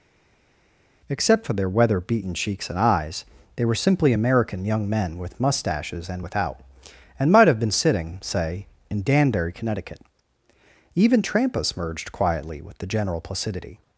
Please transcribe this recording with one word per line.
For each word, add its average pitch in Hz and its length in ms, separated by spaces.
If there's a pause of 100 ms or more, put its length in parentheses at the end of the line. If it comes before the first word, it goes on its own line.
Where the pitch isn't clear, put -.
(1080)
Except 220 360
for 117 80
their 95 160
weather 107 300
beaten 95 340
cheeks - 360
and 87 100
eyes, 90 460 (300)
they 120 100
were 113 100
simply 170 380
American 110 540
young 107 240
men 95 280
with 90 240
mustaches 87 680
and 90 140
without, 87 400 (580)
and 139 120
might 214 160
have 123 120
been 110 120
sitting, 95 500
say, 90 460 (220)
in 107 120
Danbury, 110 500
Connecticut. 107 500 (920)
Even 226 280
Trampas - 560
merged 82 340
quietly 80 500
with - 180
the 95 80
general 95 340
placidity. - 580 (180)